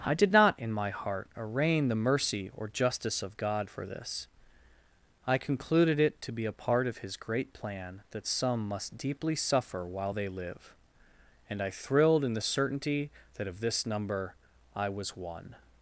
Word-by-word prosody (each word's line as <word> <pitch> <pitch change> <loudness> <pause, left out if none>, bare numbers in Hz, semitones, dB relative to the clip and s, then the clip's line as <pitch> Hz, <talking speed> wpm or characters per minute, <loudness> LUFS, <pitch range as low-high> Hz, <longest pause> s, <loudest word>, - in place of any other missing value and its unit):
I 145 - +2
did 195 +4 +5
not, 210 -2 +9
in 115 -3 -4
my 105 -1 -1
heart, 100 -1 -5
arraign 140 +7 +2
the 115 - +1
mercy 110 -4 +2
or 110 - -7
justice 120 0 0
of 100 +2 -9
God 105 -2 -2
for - - -9
this; - - -7 1.0
I 130 0 +5
concluded 155 +4 +3
it 150 0 +3
to 130 - -7
be 115 -1 -4
a 105 - -3
part 125 +1 +1
of 115 - -5
his 95 -1 -8
great 130 +4 -3
plan 95 -1 -9
that 110 - -9
some 120 -4 +1
must 100 +2 -6
deeply 145 +5 -2
suffer 120 -11 0
while 95 +2 -4
they 100 -1 -3
live, 90 -2 -10 0.8
and 105 -1 -5
I 100 0 -1
thrilled 150 +8 +4
in 120 -4 0
the 110 - -2
certainty 140 +5 0 0.3
that 105 - -4
of 95 +1 -11
this 115 0 +1
number, 100 -4 -3 0.4
I 100 0 -1
was 100 -1 -6
one. 85 -2 -11
110 Hz, 180 wpm, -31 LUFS, 100-140 Hz, 1.0 s, not